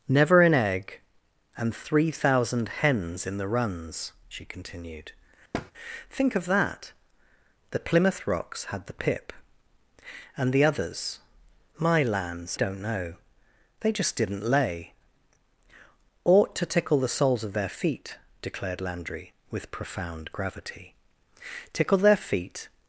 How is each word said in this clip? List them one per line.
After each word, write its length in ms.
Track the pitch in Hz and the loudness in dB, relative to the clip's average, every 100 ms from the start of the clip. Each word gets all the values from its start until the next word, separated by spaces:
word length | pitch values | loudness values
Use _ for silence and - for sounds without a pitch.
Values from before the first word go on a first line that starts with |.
| - | 2
"Never 340 | 135 147 180 | 4 8 8
an 120 | 170 | 8
egg, 460 | 147 104 95 101 - _ _ _ _ _ - | 6 4 0 -6 -20 _ _ _ _ _ -4
and 180 | 117 | -4
three 380 | - - 151 160 | -4 0 2 2
thousand 580 | - 143 131 117 120 110 | 2 4 4 2 0 -2
hens 580 | - 151 120 85 87 95 | 0 2 2 -2 -6 -6
in 100 | 101 | -4
the 120 | 98 | -2
runs," 640 | 120 117 85 80 - - _ - | 0 0 -4 -8 -10 -12 _ -18
she 160 | - | -16
continued. 680 | 85 92 90 87 85 78 - - _ _ _ - - - - - - | -14 -14 -12 -12 -12 -12 -14 -20 _ _ _ -10 -8 -18 -16 -16 -14
"Think 260 | - 269 190 | 0 0 0
of 80 | 175 | 0
that! 460 | 196 113 82 - _ _ _ _ _ _ _ _ | 0 0 -4 -16 _ _ _ _ _ _ _ _
The 100 | - | -6
Plymouth 480 | - 170 190 - - | 0 2 2 0 -2
Rocks 380 | 85 - - - | -2 -4 -12 -8
had 200 | 98 - | -10 -10
the 80 | |
pip. 380 | - - 95 - - - _ _ _ _ _ - - - - | -4 -2 -2 -8 -20 -20 _ _ _ _ _ -20 -20 -16 -2
And 160 | 127 | 2
the 120 | 135 | 6
others, 560 | 151 139 82 - - - _ _ _ _ _ - | 4 4 -4 -6 -10 -12 _ _ _ _ _ -2
my 260 | 160 165 | 2 4
lands! 540 | 127 101 87 87 90 | 4 0 -2 -6 -8
don't 280 | - 104 98 | -2 -2 -2
know. 340 | 104 107 85 85 _ _ _ _ _ _ | -4 -4 -6 -10 _ _ _ _ _ _
They 100 | 220 | -2
just 240 | 214 - | 0 -2
didn't 280 | - 98 98 | 0 0 0
lay." 500 | 110 139 117 85 85 _ _ _ _ _ _ _ _ - - _ _ _ | 2 2 2 -4 -10 _ _ _ _ _ _ _ _ -20 -20 _ _ _
"Ought 300 | - 190 - | 6 6 6
to 100 | - | -2
tickle 340 | 170 175 - 143 | 0 -2 2 2
the 80 | 127 | 2
soles 360 | - 139 120 | 2 2 2
of 100 | 107 | -2
their 160 | 104 95 | -4 -4
feet," 480 | - 170 131 - - _ _ | -2 -4 -4 -10 -18 _ _
declared 400 | - - 95 90 | -12 -8 -6 -4
Landry 520 | 92 87 82 80 - _ _ | -4 -6 -8 -10 -12 _ _
with 200 | 104 - | -10 -8
profound 600 | - - - 87 80 80 | -10 -8 -6 -6 -8 -10
gravity. 640 | - 95 85 - - - _ _ _ _ _ - - - | -6 -6 -6 -14 -16 -20 _ _ _ _ _ -16 -16 -12
"Tickle 280 | - 156 190 | -2 2 6
their 180 | 202 208 | 6 4
feet!" 520 | - 92 90 - - _ | 2 -4 -4 -12 -16 _